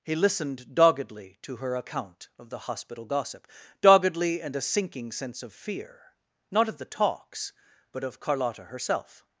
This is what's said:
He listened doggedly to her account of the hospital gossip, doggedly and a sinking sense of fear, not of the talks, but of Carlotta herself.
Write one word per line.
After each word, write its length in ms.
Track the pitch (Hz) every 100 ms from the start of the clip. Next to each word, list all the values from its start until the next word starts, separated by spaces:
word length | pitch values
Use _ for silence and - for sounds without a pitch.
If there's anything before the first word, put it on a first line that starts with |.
He 120 | -
listened 580 | 156 196 - 147 127 120
doggedly 640 | 120 165 135 113 107 95 95
to 140 | - 117
her 180 | 131
account 540 | 127 - 147 98 87 - -
of 100 | 120
the 100 | 117
hospital 460 | - 113 - 117
gossip, 420 | 117 139 - 95 _ - - _
doggedly 600 | 196 190 185 165 175 165
and 140 | 151
a 60 | 135
sinking 500 | - 208 185 135 117
sense 320 | - 127 117
of 100 | 113
fear, 480 | - - 180 - - - _ _ _ _
not 180 | 202 220
of 100 | 156
the 80 |
talks, 680 | 135 - 208 90 _ - - _ _ _ _
but 120 | 131
of 160 | 131 -
Carlotta 460 | - 139 123 107
herself. 580 | 95 123 - 156 - - _ _